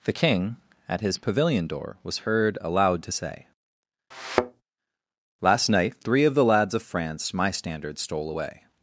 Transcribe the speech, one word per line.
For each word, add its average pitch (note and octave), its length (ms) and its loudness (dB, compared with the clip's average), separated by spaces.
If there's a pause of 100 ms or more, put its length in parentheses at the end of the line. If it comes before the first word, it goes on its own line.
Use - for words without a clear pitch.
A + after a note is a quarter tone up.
The - 100 -2
king, A2+ 440 0 (320)
at F#2 120 -2
his G2 180 -2
pavilion A#2 480 0
door, C#2+ 360 -8
Was - 220 -8
heard A2 380 0
aloud F2+ 420 2
to F2+ 80 -10
say: - 380 -8 (1900)
"Last F#2+ 280 4
night, F#2+ 340 2
three C3 220 2
of D3 100 4
the C#3 100 4
lads G#2+ 300 4
of A2+ 80 -2
France D#2+ 500 -6
My F#2+ 200 0
standard D2+ 480 -8
stole D#2 320 -6
away. D#2 340 -8 (180)